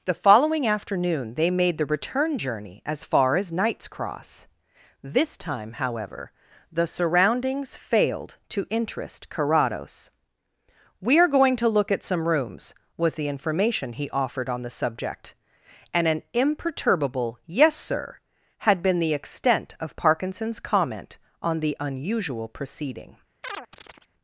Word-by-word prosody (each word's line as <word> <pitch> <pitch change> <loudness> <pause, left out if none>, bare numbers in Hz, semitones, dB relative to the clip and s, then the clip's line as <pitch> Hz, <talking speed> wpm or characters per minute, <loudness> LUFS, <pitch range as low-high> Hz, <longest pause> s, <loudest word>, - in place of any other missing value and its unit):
The 180 - 0
following 275 - +6
afternoon 180 - -1
they 165 +4 +2
made 180 -2 +2
the 155 - 0
return 270 - -1
journey 105 - -6
as 150 -1 -2
far 130 +2 +3
as 185 -2 -1
Knight's 195 +7 0
Cross. - - -4 0.5
This 315 - +2
time, 120 -9 -5
however, 115 -4 -6 0.4
the 170 +1 +1
surroundings 230 - +2
failed - - -1
to 200 -3 -3
interest 225 0 -3
Carrados. - - 0 0.9
"We 255 - +5
are 350 +1 +8
going 270 -2 +5
to 235 -1 +2
look 210 -2 +2
at 200 - 0
some 170 -3 +1
rooms," 135 - 0 0.2
was 165 -1 0
the 150 -2 -3
information 155 - -1
he 145 +4 -5
offered 130 -1 -3
on 125 -1 -3
the 120 - -7
subject, 115 0 -2 0.6
and 170 -1 +2
an 155 -1 0
imperturbable 165 - 0
"Yes, 300 - +5
sir" - - 0 0.4
had 200 -5 +3
been 185 -2 +2
the 160 -2 +1
extent 220 - +1
of 160 - -8
Parkinson's 185 +8 +1
comment - - -2 0.2
on 165 -1 -1
the 150 -2 -1
unusual 145 - -3
proceeding. 140 +2 -4
170 Hz, 135 wpm, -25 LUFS, 140-220 Hz, 0.9 s, are